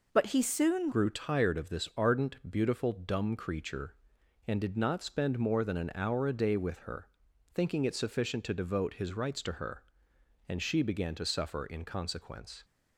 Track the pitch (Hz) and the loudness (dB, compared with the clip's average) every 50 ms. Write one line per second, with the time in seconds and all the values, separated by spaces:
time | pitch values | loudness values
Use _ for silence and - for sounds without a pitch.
0 | _ _ _ 220 - - - 269 240 - - - 302 320 349 370 359 311 247 113 | _ _ _ 2 2 4 2 2 2 2 2 4 4 4 4 2 0 2 4 4
1 | 104 107 - - - - 151 143 120 92 82 80 80 - 87 80 - - _ - | 2 2 0 -4 -4 -2 2 4 4 4 2 0 -2 -2 -4 -4 -4 -4 _ 2
2 | 107 117 123 127 139 135 - - - 90 90 104 110 117 123 - - 120 110 95 | 4 4 4 4 2 -2 -4 -8 -12 -4 0 2 2 2 2 2 0 -2 -2 -2
3 | 90 - 98 95 101 107 113 - - - 85 78 - - - 67 69 - - _ | -2 -2 0 0 2 0 -2 -2 -2 -4 -4 -4 -4 -6 -6 -6 -8 -8 -12 _
4 | - - _ _ _ _ _ _ _ - 107 101 104 101 95 113 113 123 165 180 | -20 -20 _ _ _ _ _ _ _ -2 -2 0 0 0 0 0 2 2 0 -2
5 | - - - - 143 139 127 117 117 107 110 113 113 104 92 87 85 85 - 95 | -4 -4 -2 0 2 2 2 2 2 2 4 2 2 2 0 0 -2 -2 -2 -2
6 | 95 107 120 123 135 139 131 117 113 107 104 101 90 90 87 - - - - 85 | 0 0 0 0 0 0 0 2 2 4 4 2 2 -2 -4 -4 -10 -10 -10 -10
7 | - _ _ _ _ _ _ _ _ _ _ - 180 165 - 156 135 123 - - | -10 _ _ _ _ _ _ _ _ _ _ 0 0 2 2 2 2 2 2 0
8 | - 113 - 131 120 - - 117 - - 101 95 92 87 98 98 95 - - - | -4 -2 0 -2 0 0 -2 -4 -2 -2 -2 -2 0 0 2 2 2 0 -2 -4
9 | 101 87 90 107 120 139 143 - - - 85 - 73 52 - - _ - _ _ | -4 -4 -2 -4 -4 -4 -4 -4 -6 -6 -4 -4 -6 -6 -6 -10 _ -20 _ _
10 | _ _ _ _ _ _ _ _ _ - 92 87 - - - 160 139 107 95 92 | _ _ _ _ _ _ _ _ _ -4 -4 -2 -2 0 2 2 2 2 0 0
11 | 90 82 78 - 87 - - - 78 - - 73 67 - - 80 82 - - 95 | 0 -2 -2 -4 -4 -2 -2 -2 -2 -2 -4 -6 -6 -4 -8 -8 -8 -6 -4 -4
12 | 85 85 - 80 - - - 55 - - - - - _ _ _ _ _ _ | -4 -4 -6 -8 -10 -12 -14 -14 -14 -16 -18 -18 -20 _ _ _ _ _ _